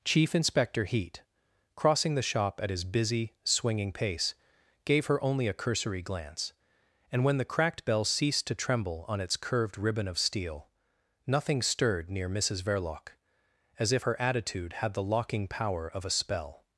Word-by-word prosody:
Chief 160 -1 +4
Inspector 130 -9 +3
Heat, 90 -4 -3 0.5
crossing 155 0 +4
the 135 - +1
shop 100 -3 0
at 105 -2 -2
his 90 -2 -2
busy, 115 +3 0
swinging 105 -4 +2
pace, 95 -2 -1 0.5
gave 145 +1 +4
her 145 -1 +1
only 135 -3 +1
a 100 - 0
cursory 105 -4 -2
glance. 85 -5 -6 0.6
And 125 0 +2
when 140 0 +4
the 125 - 0
cracked 165 +4 +1
bell 110 -3 +2
ceased 145 +6 +3
to - - -2
tremble 90 -10 -2
on 105 -2 -2
its 90 -1 0
curved 115 -6 -1
ribbon 110 0 -1
of 90 -2 -8
steel 80 -5 0 0.6
nothing 145 0 +1
stirred 110 - +2
near 95 -1 -4
Missus 100 0 0
Verloc, 90 -7 -3 0.7
as 115 +2 +3
if 130 - +1
her 120 0 0
attitude 105 -9 -1
had 110 -3 -3
the 100 - -1
locking 110 0 -1
power 95 -6 -4
of 95 0 -8
a 95 - -6
spell. - - -1
110 Hz, 170 wpm, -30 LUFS, 95-125 Hz, 0.7 s, Chief